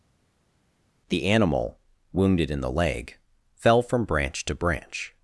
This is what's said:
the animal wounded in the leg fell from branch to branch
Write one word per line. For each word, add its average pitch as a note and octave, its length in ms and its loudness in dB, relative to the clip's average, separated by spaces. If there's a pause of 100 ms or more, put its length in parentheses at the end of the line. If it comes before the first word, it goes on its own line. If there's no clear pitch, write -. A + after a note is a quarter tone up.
(1080)
the F2 160 -2
animal F2 520 0 (360)
wounded F2 360 2
in C#2+ 120 -6
the B1+ 100 -4
leg C2+ 460 -4 (360)
fell A#2 300 4
from A#2+ 220 -2
branch D2 420 -2
to D#2+ 80 -4
branch - 560 -4 (120)